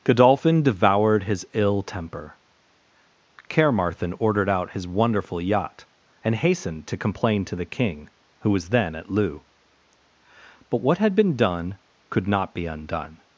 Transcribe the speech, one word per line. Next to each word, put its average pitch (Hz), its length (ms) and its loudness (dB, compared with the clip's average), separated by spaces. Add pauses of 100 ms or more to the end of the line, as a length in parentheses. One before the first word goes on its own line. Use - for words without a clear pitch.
Godolphin 135 600 4
devoured 107 600 4
his 95 300 -4
ill 101 300 0
temper. 82 560 -12 (1080)
Caermarthen 95 680 2
ordered 104 320 2
out 90 220 -2
his 92 160 -8
wonderful 98 520 0
yacht, 92 460 -4 (380)
and 117 120 0
hastened 110 520 -4
to - 100 -6
complain 104 480 0
to - 100 -8
the 90 100 -6
King, 80 440 -4 (300)
who 110 100 0
was 90 200 0
then 98 260 0
at 82 160 -10
Loo. 95 340 -2 (1200)
But 120 120 -2
what 143 160 0
had 208 160 0
been 190 220 2
done 92 420 0 (320)
could 98 200 -2
not 98 260 -2
be 87 100 -4
undone. 78 560 -8 (160)